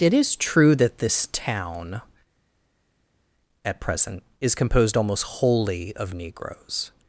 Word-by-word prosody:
It 170 +7 +5
is 285 0 +4
true 155 -2 +5
that 120 -2 +2
this 115 -1 +1
town, 90 -2 -6 1.6
at - - -5
present, - - -2 0.2
is 125 -3 +2
composed 120 -3 +2
almost 105 -3 0
wholly 105 -7 -1
of 95 -3 -7
Negroes. 85 -2 -8
110 Hz, 120 wpm, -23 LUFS, 95-125 Hz, 1.6 s, It